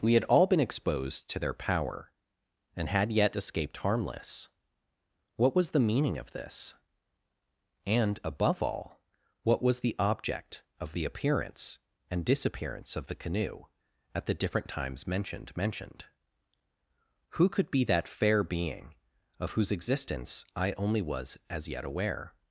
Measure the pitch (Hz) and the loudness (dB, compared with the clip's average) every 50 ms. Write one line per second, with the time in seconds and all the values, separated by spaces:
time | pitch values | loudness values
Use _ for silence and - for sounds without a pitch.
0 | - 113 117 113 - - 120 143 185 185 196 160 131 - - - _ 87 78 67 | 6 6 6 6 6 6 6 6 6 6 4 2 4 2 0 -2 _ 0 0 0
1 | 67 65 - - - - - 80 80 69 - - - - 92 82 73 58 50 50 | -2 -4 -6 -6 -8 -8 -6 -2 -2 -2 -4 -4 0 0 2 2 2 -2 -4 -8
2 | - _ _ _ _ _ _ _ _ _ _ _ _ _ _ 90 85 71 98 98 | -14 _ _ _ _ _ _ _ _ _ _ _ _ _ _ -6 -4 0 2 0
3 | 101 117 110 107 104 104 - 104 - - - 85 78 73 - - - 98 107 123 | 0 2 4 4 4 4 2 -2 -4 -2 0 -2 -2 -2 -6 -4 0 0 0 0
4 | 98 67 58 - - - - - - - _ _ _ _ _ _ _ _ _ _ | 0 -4 -6 -8 -6 -4 -4 -4 -4 -6 _ _ _ _ _ _ _ _ _ _
5 | _ _ _ _ _ _ _ - 117 135 - 180 180 - - 147 120 107 107 127 | _ _ _ _ _ _ _ 2 2 2 4 2 0 2 2 4 4 4 4 2
6 | 151 123 82 65 57 - - - - - - - - - - _ _ _ _ _ | 2 0 -2 -4 -6 -8 -10 -10 -8 -6 -4 -2 -2 -4 -4 _ _ _ _ _
7 | _ _ _ _ _ _ _ _ _ _ _ _ _ _ _ _ _ 98 107 120 | _ _ _ _ _ _ _ _ _ _ _ _ _ _ _ _ _ 0 2 2
8 | 113 104 101 - - 80 71 - 101 123 180 - - 57 53 - - - - _ | 2 0 0 -2 -4 -8 -2 2 0 0 2 0 -2 -2 -2 -6 -10 -12 -18 _
9 | _ _ _ _ _ _ _ _ _ 113 117 - - 123 123 - - 120 - - | _ _ _ _ _ _ _ _ _ 2 2 4 4 2 2 2 0 -2 0 2
10 | 98 101 113 - - - - 85 - _ - - _ _ _ _ 87 80 - 90 | 2 2 2 0 -4 -6 -6 -6 -8 _ -16 -18 _ _ _ _ -8 -6 -2 -2
11 | 78 71 - - - 143 151 92 58 - - - - - - - _ _ _ _ | -2 -2 -4 -2 0 0 2 0 0 -4 -2 0 0 0 0 -4 _ _ _ _
12 | _ _ 92 90 80 - 135 - - - - - 82 69 55 50 - - - 82 | _ _ -2 0 2 2 2 2 2 -2 -2 -2 -6 -6 -6 -6 -4 -2 -2 -2
13 | 67 - - - - 85 87 104 104 - - - - _ _ _ _ _ _ _ | -2 -6 -8 -6 -4 -2 -2 -2 -2 -4 -6 -10 -16 _ _ _ _ _ _ _
14 | _ _ _ 95 - - 92 - 98 90 - 113 - - - 73 67 67 65 64 | _ _ _ -4 -2 -2 -2 0 -2 0 0 -2 -4 -2 -6 -4 -4 -4 -4 -6
15 | - - 90 98 101 - - - 53 - - 82 95 107 110 - - - - - | -4 -2 -2 -2 -2 -4 -8 -10 -12 -8 -4 -2 -2 -2 -2 -4 -10 -12 -14 -16
16 | - - _ _ _ _ _ _ _ _ _ _ _ _ _ _ _ _ _ _ | -18 -18 _ _ _ _ _ _ _ _ _ _ _ _ _ _ _ _ _ _
17 | _ _ _ _ _ _ - - 170 196 - - 165 - - 135 123 - 92 85 | _ _ _ _ _ _ 2 2 2 4 4 0 0 2 2 0 4 4 2 2
18 | - - - - 113 107 107 107 95 82 87 85 87 80 - 95 - - - _ | 2 -2 -2 2 2 4 4 4 2 0 0 -2 -2 -2 -4 -8 -14 -18 -20 _
19 | _ _ _ _ _ _ _ _ 90 87 - 110 107 - 104 85 82 104 131 143 | _ _ _ _ _ _ _ _ -6 -2 0 0 2 2 0 -2 0 0 0 0
20 | - - - 65 62 - - - - - _ - 90 101 - - 101 104 110 110 | 0 -2 -4 -4 -2 -2 -2 -2 -4 -6 _ -2 -2 -2 0 0 0 2 2 2
21 | 90 73 71 65 65 - - - _ _ 82 80 76 78 65 62 - 69 71 87 | 0 -2 -4 -4 -4 -6 -6 -8 _ _ -8 -6 -6 -4 -6 -6 -6 -4 -2 -2
22 | 101 104 73 - - - _ _ _ _ | -2 -2 -2 -6 -8 -12 _ _ _ _